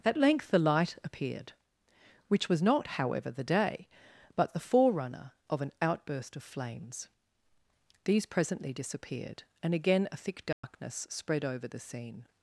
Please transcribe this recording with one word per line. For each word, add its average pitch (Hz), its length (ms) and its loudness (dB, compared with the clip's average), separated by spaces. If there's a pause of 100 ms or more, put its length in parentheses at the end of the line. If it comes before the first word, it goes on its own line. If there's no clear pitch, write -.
At 233 140 2
length 277 320 4
the 185 100 6
light 156 440 4
appeared, 120 500 -8 (720)
which - 220 0
was 165 120 4
not, 240 260 4
however, 127 420 -2
the 123 140 -8
day, 185 440 0 (480)
but - 180 2
the 175 60 -2
forerunner 165 760 2 (160)
of 143 120 -2
an 143 200 -4
outburst 156 540 -2
of 135 80 -10
flames. 120 680 -10 (960)
These 208 200 4
presently 156 480 -2
disappeared, - 720 -10 (180)
and 165 120 0
again 185 380 2
a 156 60 -10
thick - 280 -10
darkness - 640 -8
spread 151 340 -4
over 127 240 -6
the 117 120 -10
scene. 120 460 -12 (180)